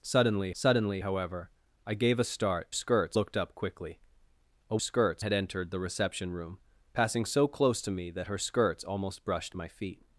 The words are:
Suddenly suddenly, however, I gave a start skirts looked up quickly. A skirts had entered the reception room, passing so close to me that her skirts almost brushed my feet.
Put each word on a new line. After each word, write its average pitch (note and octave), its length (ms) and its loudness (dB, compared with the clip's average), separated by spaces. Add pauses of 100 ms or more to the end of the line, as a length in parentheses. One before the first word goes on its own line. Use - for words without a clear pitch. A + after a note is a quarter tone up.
Suddenly G#2 520 2
suddenly, G#2+ 500 2
however, F#2 500 -4 (360)
I G#2+ 80 -4
gave A#2 260 2
a A#2+ 40 4
start F#2 480 0
skirts A2 460 2
looked G#2 220 0
up F#2 180 -2
quickly. F2 440 -8 (680)
A A2 100 0
skirts G#2+ 460 2
had G#2 140 -2
entered F#2+ 380 -2
the F#2 80 -4
reception F#2 540 -4
room, F2 260 -8 (340)
passing A2+ 320 0
so C#3+ 220 2
close C3+ 360 2
to G#2 80 -4
me F2 200 -4
that F2+ 160 -6
her G2 120 -4
skirts G#2 460 0
almost G2 400 -4
brushed F2 300 -4
my E2+ 140 -8
feet. - 360 -10 (140)